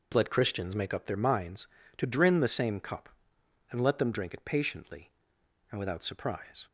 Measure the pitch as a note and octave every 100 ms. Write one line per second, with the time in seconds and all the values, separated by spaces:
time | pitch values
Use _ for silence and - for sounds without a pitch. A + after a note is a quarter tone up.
0 | _ A#2 G#2 - B2+ - F2+ G#2 G2 F#2+
1 | - G2+ A#2+ A#2 F2 F#2+ - _ - -
2 | C3+ B2+ F3+ F3+ B2 - A#2+ G2+ - -
3 | - _ _ _ _ _ _ A#2+ B2+ C#3+
4 | B2 G#2+ F2+ - - D3 D3 E2+ - D2
5 | - _ _ _ _ _ _ G#2 G2 E2+
6 | - G2 C3+ F2 - - -